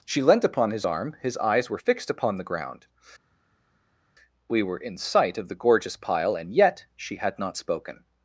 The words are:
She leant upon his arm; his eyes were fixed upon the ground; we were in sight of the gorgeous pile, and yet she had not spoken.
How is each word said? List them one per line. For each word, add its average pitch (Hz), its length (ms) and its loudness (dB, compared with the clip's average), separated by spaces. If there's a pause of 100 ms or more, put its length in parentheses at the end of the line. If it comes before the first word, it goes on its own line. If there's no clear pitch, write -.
She - 160 -2
leant 180 220 6
upon 113 280 2
his 107 140 -4
arm; 92 380 -2
his 127 160 -4
eyes 110 320 2
were 104 80 -4
fixed - 360 -2
upon 110 260 -2
the 92 80 -8
ground; 76 420 -8 (1600)
we 113 140 0
were 92 160 -4
in 95 200 -12
sight - 400 2
of 92 100 -10
the 98 60 -10
gorgeous 110 420 2
pile, 90 400 -2
and 85 180 -10
yet 180 320 2 (100)
she - 220 -12
had 101 200 -4
not 95 180 -6
spoken. - 500 -8 (180)